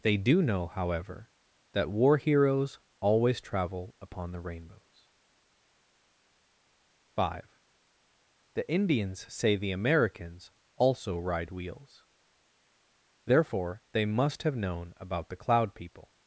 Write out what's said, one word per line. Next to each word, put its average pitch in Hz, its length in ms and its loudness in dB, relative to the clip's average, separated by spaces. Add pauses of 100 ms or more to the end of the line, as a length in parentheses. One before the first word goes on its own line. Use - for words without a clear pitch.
They 107 160 2
do 127 240 4
know, 98 260 0
however, 87 600 -4 (440)
that 98 160 0
war 123 280 4
heroes 139 640 2 (200)
always 113 420 2
travel 92 600 -4
upon 90 300 -10
the 87 80 -8
rainbows. 85 720 -14 (2000)
(Five) - 500 -4 (960)
The - 180 -4
Indians 139 640 0
say 107 220 2
the 98 160 -4
Americans 98 800 -2 (240)
also 123 420 0
ride 87 320 -4
wheels, 90 560 -12 (1200)
therefore 107 560 0 (100)
they 107 140 2
must 123 360 0
have 143 140 -2
known 87 400 -4
about 90 320 -6
the 110 80 -10
Cloud 117 380 2
People. - 400 -18 (120)